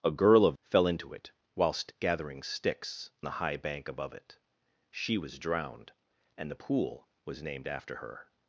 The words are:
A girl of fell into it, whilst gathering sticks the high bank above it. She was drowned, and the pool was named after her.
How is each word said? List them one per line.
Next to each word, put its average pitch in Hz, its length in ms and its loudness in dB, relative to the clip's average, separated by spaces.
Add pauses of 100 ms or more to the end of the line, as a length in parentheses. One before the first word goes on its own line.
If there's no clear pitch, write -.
A 82 80 4
girl 104 340 8
of 73 180 4
fell 90 240 4
into 80 240 -2
it, - 200 -16 (240)
whilst 82 440 0
gathering 78 440 -2
sticks - 680 -6 (140)
the 76 60 -4
high 73 260 -2
bank 71 320 -6
above 67 240 -8
it. - 260 -18 (520)
She - 280 -2
was 71 200 -6
drowned, 76 540 -4 (440)
and 78 140 -8
the - 40 -8
pool 85 540 -4 (160)
was 71 180 -10
named 69 240 -8
after 69 300 -8
her. - 320 -14 (200)